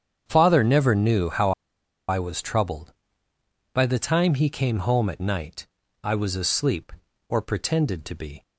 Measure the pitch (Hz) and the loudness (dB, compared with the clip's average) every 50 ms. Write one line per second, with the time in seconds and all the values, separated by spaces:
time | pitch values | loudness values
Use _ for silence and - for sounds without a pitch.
0 | _ _ _ _ _ _ - 160 165 180 170 143 110 113 131 147 135 127 110 101 | _ _ _ _ _ _ 4 4 6 6 6 6 4 4 4 4 4 4 2 4
1 | 104 113 117 101 87 85 - - 107 98 92 _ _ _ _ _ _ _ _ _ | 4 2 2 2 0 0 0 0 0 0 0 _ _ _ _ _ _ _ _ _
2 | _ - 92 95 90 90 87 - - - - 110 104 80 80 78 78 - _ _ | _ -4 -4 -2 -4 -4 -8 -8 -10 -2 -2 0 0 0 -4 -10 -12 -20 _ _
3 | _ _ _ _ _ _ _ _ _ _ _ _ _ _ _ 131 131 120 127 127 | _ _ _ _ _ _ _ _ _ _ _ _ _ _ _ 0 0 2 0 -2
4 | - - 160 170 175 180 151 127 151 147 147 - 135 127 113 107 90 120 123 123 | -2 0 0 2 2 2 2 2 0 -2 0 -2 -2 -2 -2 -2 0 0 0 2
5 | 113 98 - - 90 101 101 90 78 78 _ - - _ _ _ _ _ _ _ | 0 -2 -4 -4 -4 -4 -2 -4 -6 -8 _ -16 -18 _ _ _ _ _ _ _
6 | - 104 110 107 104 98 92 92 92 - - - - 143 101 82 - - - - | -4 -4 -2 -2 -2 -2 -4 -4 -4 -2 -2 0 0 -2 -2 -2 -8 -14 -20 -20
7 | _ _ _ _ _ _ 120 113 - - 107 95 - - 160 160 156 120 95 80 | _ _ _ _ _ _ -4 -4 -2 -2 -4 -4 -2 -2 0 0 0 0 -2 -6
8 | 73 - 85 76 80 76 71 73 _ _ _ | -8 -12 -10 -10 -10 -12 -12 -16 _ _ _